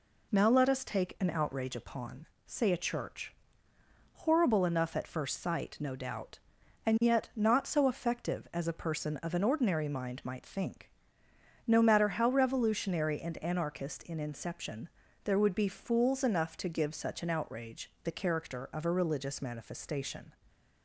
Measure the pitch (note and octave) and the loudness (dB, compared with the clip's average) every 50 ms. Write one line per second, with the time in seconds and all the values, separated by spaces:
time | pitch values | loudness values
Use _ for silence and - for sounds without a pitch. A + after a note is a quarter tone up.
0 | _ _ _ _ _ _ - G3 G3+ A3 B3 C4 B3+ C4 C4 B3+ - - - G3+ | _ _ _ _ _ _ 2 4 6 6 6 6 6 6 4 0 -2 -2 0 0
1 | F#3 - - _ G3 F3+ - E3 D3+ - - C3+ C3 C3 - A#2+ - - - C3+ | 0 -2 -2 _ -2 -2 0 0 -2 -2 -2 -4 -6 -4 -6 -8 -10 -8 -10 -8
2 | B2 A#2 B2+ C3+ D#3 - _ _ _ - - - A3+ G3+ F3 - - - - C#3+ | -8 -8 -10 -14 -16 -18 _ _ _ -16 -4 0 2 2 2 0 -2 -4 -4 -4
3 | A2+ - _ - - - _ _ _ _ _ _ _ _ _ _ _ _ - _ | -6 -6 _ -12 -12 -12 _ _ _ _ _ _ _ _ _ _ _ _ -20 _
4 | _ _ _ - - D#4+ D#4+ E4 F4 C4 A3 G3 F3+ F3 E3+ E3 E3 D#3+ - - | _ _ _ -6 2 2 4 4 4 4 4 4 2 2 2 0 0 0 -2 -6
5 | - - - D#3+ C#3 C3 - - - F3+ E3+ C#3+ B2+ - - - D3 C#3+ C3 C3 | -6 -4 -6 -6 -4 -4 -8 -6 -4 -4 -2 -2 -4 -6 -6 -6 -6 -6 -4 -6
6 | C3 B2+ A#2+ A2+ - - - - _ _ _ _ _ - _ _ _ A3+ A3 A3 | -6 -8 -8 -8 -10 -12 -18 -20 _ _ _ _ _ -20 _ _ _ 0 2 4
7 | A#3 A#3 A#3 A3+ - - _ A3+ G#3 A3 A#3 C4+ - - - D4 C#4 C4 - - | 4 4 4 4 0 -2 _ 0 2 4 4 2 0 0 2 2 4 2 2 0
8 | - A#3 B3 - - E3+ C3 F#2+ - - - E3+ E3 E3 D#3+ - - D#3+ D#3 - | -2 -2 -2 -2 -2 -4 -4 -4 -6 -6 -4 -2 -2 -2 -4 -2 -4 -4 -4 -2
9 | - D#3 D3+ - - E3 D#3+ F3 F#3+ A3 D4 D4 C4 G3+ F3 D#3 D3+ D3 D3 C3 | -4 -4 -4 -4 -4 -2 -2 0 2 2 2 2 2 0 2 0 -2 -2 -4 -4
10 | B2+ B2 B2 C3 - C3 C3 B2+ - - - G3 F#3 - - - - _ _ _ | -4 -6 -8 -8 -8 -8 -8 -8 -12 -10 -6 -4 -4 -4 -6 -10 -20 _ _ _
11 | _ _ _ _ _ _ _ _ _ - _ _ _ - A3+ A3+ A3+ A3+ G#3+ G#3 | _ _ _ _ _ _ _ _ _ -20 _ _ _ 4 6 6 8 8 6 6
12 | G#3+ G#3 F3+ G3 A3+ B3 B3+ C4+ C4 A#3+ C4 B3+ A#3 A3 G#3+ - - G3 F3+ E3 | 4 2 2 2 2 4 4 4 4 4 2 2 2 2 0 0 -2 -2 0 2
13 | D#3 D#3 D3+ - - E3+ D#3 - - F3 F3+ F3+ D#3+ D3 - - C3+ D3 - - | 2 0 0 -2 -4 -6 -6 -4 -4 -2 0 0 -2 -2 -4 -6 -8 -8 -8 -12
14 | - - E3 D#3 D3+ D3+ C#3+ - - F3 E3+ - - - A2 A2 C3 - _ _ | -10 -8 -6 -4 -4 -6 -6 -6 -8 -8 -8 -6 -10 -10 -8 -10 -10 -12 _ _
15 | _ _ _ _ _ - G3 G3+ G#3 G#3 F3+ - G#3 G3 - - - - A#3 A#3 | _ _ _ _ _ 2 2 4 4 4 2 2 -2 -2 -2 -8 -4 0 2 4
16 | A#3+ B3+ C4+ C4 - A#3+ G3+ E3+ D#3+ - - - - F3 D#3+ - D3+ D3 D3+ - | 4 2 2 2 0 0 2 2 0 -2 -4 -8 -8 -4 -2 -2 -2 -2 -2 -6
17 | - B2 - - E3 E3+ E3 D#3+ - - - A2+ A#2 A2+ A#2 - - - _ _ | -6 -6 -6 -4 -4 -2 -2 -2 -4 -6 -8 -10 -10 -12 -12 -14 -16 -16 _ _
18 | _ E3+ - - - F3+ E3 D#3+ - - - B2 C3 - - D#3 D3 E3+ F3 F3+ | _ -6 -6 -2 -2 0 0 0 -2 -6 -8 -8 -8 -8 -8 -2 -2 0 2 2
19 | F3+ D#3+ D#3 C3 - C#3 - - F#3+ B2 A#2+ A2+ - - A#2 - - - D3+ C#3+ | 2 2 0 -2 -2 -6 -6 -4 -6 -6 -6 -8 -10 -12 -12 -12 -8 -6 -4 -4
20 | B2+ - - - - - - _ _ _ _ _ _ _ _ _ | -4 -6 -8 -10 -14 -16 -20 _ _ _ _ _ _ _ _ _